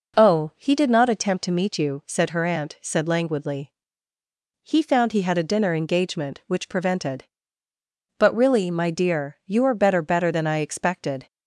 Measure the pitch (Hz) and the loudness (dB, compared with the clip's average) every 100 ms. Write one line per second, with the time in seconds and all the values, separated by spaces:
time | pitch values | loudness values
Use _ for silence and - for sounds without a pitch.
0 | _ - 214 160 156 _ - 285 285 226 | _ 6 6 6 -2 _ -2 2 4 4
1 | 240 214 208 185 - 175 202 - 147 139 | 2 0 -2 -2 -2 -2 -2 -2 -4 -4
2 | - - 165 165 170 165 147 - - 175 | -8 -2 -2 -2 -2 -4 -6 -10 -6 -4
3 | 156 165 165 151 147 143 143 _ _ _ | -2 -2 -2 -4 -6 -8 -10 _ _ _
4 | _ _ _ _ _ _ _ 311 302 254 | _ _ _ _ _ _ _ 0 2 2
5 | 233 214 185 175 160 208 196 160 160 180 | 2 0 0 -2 -2 -2 0 -2 -2 -2
6 | 180 - 143 - _ 180 - 190 185 185 | -2 -6 -8 -10 _ -6 -4 -4 -2 -2
7 | 139 131 _ _ _ _ _ _ _ _ | -6 -8 _ _ _ _ _ _ _ _
8 | _ _ 214 220 262 240 180 170 170 165 | _ _ 2 4 2 2 0 -2 -2 0
9 | 180 160 143 - - 214 262 214 202 185 | 0 0 -4 -12 -4 0 0 2 2 2
10 | 151 175 175 165 156 156 151 - 175 180 | 0 0 0 0 -2 -2 -4 -4 -4 -4
11 | 151 135 - _ | -6 -8 -12 _